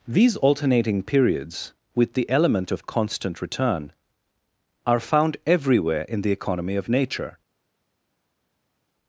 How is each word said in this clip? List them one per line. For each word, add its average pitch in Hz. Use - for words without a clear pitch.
These 196
alternating 123
periods 85
with 120
the 127
element 131
of -
constant 101
return 87
are 120
found 156
everywhere 117
in 107
the 101
economy 95
of 98
nature. 120